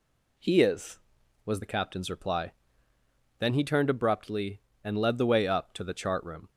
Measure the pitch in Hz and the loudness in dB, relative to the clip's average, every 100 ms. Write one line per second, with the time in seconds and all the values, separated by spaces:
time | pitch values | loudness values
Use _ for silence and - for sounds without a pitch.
0 | _ _ _ _ - 180 110 85 - - | _ _ _ _ 2 6 6 2 -10 -20
1 | _ _ _ _ - 104 - 107 95 95 | _ _ _ _ -6 -6 -4 -4 -4 -6
2 | 90 87 98 87 85 _ _ _ _ _ | -8 -6 -2 -2 -4 _ _ _ _ _
3 | _ _ _ _ 120 131 143 147 139 127 | _ _ _ _ -2 0 0 2 2 2
4 | 113 104 - 107 98 98 _ _ 104 104 | 2 0 -2 -4 -4 -8 _ _ -4 0
5 | 113 120 120 113 98 95 - - 90 90 | 0 2 4 4 4 0 -4 -12 -10 -6
6 | 98 92 85 78 - | -4 -4 -6 -14 -16